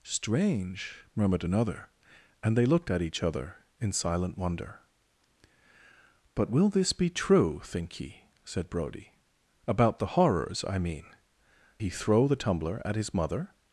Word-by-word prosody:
"Strange!" 105 - -1
murmured 95 -5 +2
another; 105 +7 -1 0.5
and 110 +2 +1
they 120 - +6
looked 170 +6 +3
at 90 -1 0
each 80 - -4
other - - -3 0.2
in 105 - -2
silent 90 0 -1
wonder. 90 -2 -5 1.5
"But - - 0
will 170 - +5
this 190 -2 +3
be 175 -2 0
true, 195 +1 +4
think 85 -2 -7
ye?" - - -12 0.2
said - - -6
Brodie - - -7 0.5
"about - - +4
the - - -4
horrors, - - +3
I 95 +1 -2
mean. 85 -5 -5 0.7
He 105 -4 -3
throw 110 +6 +4
the 140 - +4
tumbler 85 - -2
at 105 0 -3
his 110 0 -3
mother?" 80 - -2
105 Hz, 145 wpm, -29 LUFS, 90-130 Hz, 1.5 s, they